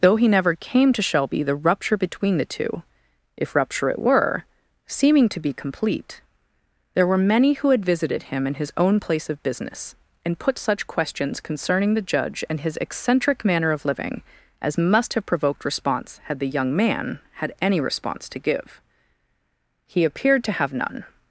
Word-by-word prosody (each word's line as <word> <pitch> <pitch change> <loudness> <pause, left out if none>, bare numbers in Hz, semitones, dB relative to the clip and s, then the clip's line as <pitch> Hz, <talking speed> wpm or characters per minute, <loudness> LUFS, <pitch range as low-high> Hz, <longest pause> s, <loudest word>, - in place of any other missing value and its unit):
Though 185 +3 +8
he 235 +2 +4
never 185 -5 +4
came 255 +9 +4
to 230 - -2
Shelby 150 -6 +1
the 140 -1 0
rupture 170 +8 +2
between 195 0 -1
the - - 0
two, - - -5 0.6
if - - -5
rupture - - +1
it - - -3
were, - - +3 0.4
seeming 280 -4 +5
to 185 - -6
be 145 -4 -2
complete 145 +13 -4 0.7
there 180 -1 +4
were 190 +1 +3
many 225 +9 +5
who 280 0 0
had 250 -7 +4
visited 170 -3 0
him 135 0 -3
in 135 +1 -2
his 150 +1 -5
own 190 +5 +4
place 160 -6 -3
of 150 -2 -5
business 130 -3 -6 0.3
and 170 0 -2
put 270 - -1
such 210 -1 -1
questions 145 -3 -3
concerning 180 +7 0
the 220 - +1
judge 190 - -2
and 155 0 -3
his 160 +1 -4
eccentric 255 0 0
manner 165 -5 +3
of 150 -2 -3
living 140 -2 -3 0.4
as 150 +1 -3
must 205 +8 +3
have 225 -3 -2
provoked 145 -4 -1
response - - -3
had 150 -3 -5
the 135 0 -2
young 135 -1 -1
man 220 +5 0 0.2
had - - -5
any 195 -2 +3
response 135 - -4
to - - -10
give. - - -3 1.1
he 175 - +1
appeared 270 - +3
to 215 - -1
have 140 -8 -1
none. 130 - -5
180 Hz, 180 wpm, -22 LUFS, 150-215 Hz, 1.1 s, Though